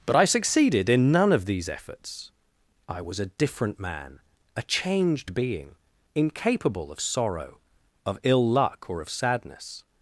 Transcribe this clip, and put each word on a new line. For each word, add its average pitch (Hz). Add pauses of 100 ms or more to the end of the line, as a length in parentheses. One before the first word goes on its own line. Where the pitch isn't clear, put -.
But 120
I 175
succeeded 202
in 123
none 190
of 104
these 92
efforts. - (560)
I 90
was 87
a 101
different 113
man, 73 (360)
a 117
changed 185
being, 92 (380)
incapable 151
of 69
sorrow, 85 (480)
of 98
ill 127
luck, 123
or 85
of 76
sadness. - (180)